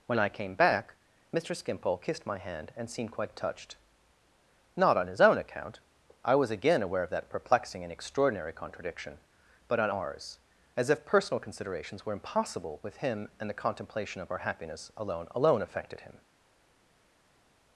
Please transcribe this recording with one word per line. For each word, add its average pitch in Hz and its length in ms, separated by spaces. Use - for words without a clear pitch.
When 117 120
I 101 100
came 95 260
back, 123 400
Mister 165 220
Skimpole 98 440
kissed - 280
my 101 120
hand 87 380
and 117 140
seemed 113 220
quite 107 240
touched. - 420
Not 170 200
on 90 120
his 95 120
own 190 160
account - 440
(I 127 140
was 131 140
again 127 320
aware 92 200
of 87 80
that 85 180
perplexing - 540
and 87 80
extraordinary 95 640
contradiction), - 680
but 113 140
on 104 100
ours, 78 480
as 123 140
if 147 160
personal 196 320
considerations 98 680
were 107 80
impossible 92 680
with - 220
him 107 340
and 107 100
the - 140
contemplation 107 580
of 87 120
our 92 60
happiness 82 580
alone 85 360
alone 131 300
affected - 380
him. - 180